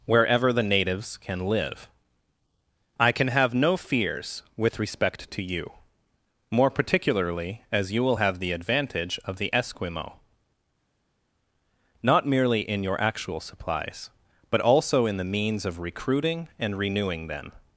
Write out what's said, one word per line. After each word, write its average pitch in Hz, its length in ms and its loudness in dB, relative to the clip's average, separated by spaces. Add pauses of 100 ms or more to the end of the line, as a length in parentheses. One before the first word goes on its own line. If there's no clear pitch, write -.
Wherever 117 460 4
the 117 120 2
natives 98 540 0
can 92 280 -6
live, 95 420 -2 (1120)
I 120 120 6
can 131 160 0
have 127 260 2
no 151 240 2
fears - 640 -4 (160)
with 113 220 0
respect - 520 -2
to 101 120 -8
you, 90 280 -6 (800)
more 127 220 4
particularly 92 1000 -2
as 101 200 0
you 113 100 0
will 127 160 2
have 98 240 0
the 90 120 -2
advantage 90 760 -4
of 95 100 -6
the 98 180 -4
Esquimaux, 87 600 -4 (1900)
not 135 240 4
merely 127 360 4
in 101 220 -2
your 95 180 0
actual 95 400 -2
supplies, - 680 -8 (420)
but 110 100 2
also 127 440 4
in 104 120 0
the 92 80 -2
means 104 400 -2
of 87 140 -4
recruiting 143 760 -4
and 104 220 -2
renewing 98 480 -2
them. 73 240 -10 (260)